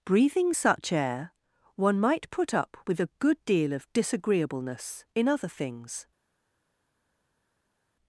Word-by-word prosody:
Breathing 290 - +4
such 245 - +2
air, 140 +1 -2 0.4
one 200 0 +2
might 275 +10 +2
put 360 -2 -2
up - - -1
with 185 -1 -2
a 175 - 0
good 300 +2 +2
deal 160 - +2
of 135 - -8
disagreeableness 170 - -2
in 230 +2 +3
other 285 -10 0
things. 120 -7 -8
195 Hz, 120 wpm, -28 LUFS, -, 0.4 s, Breathing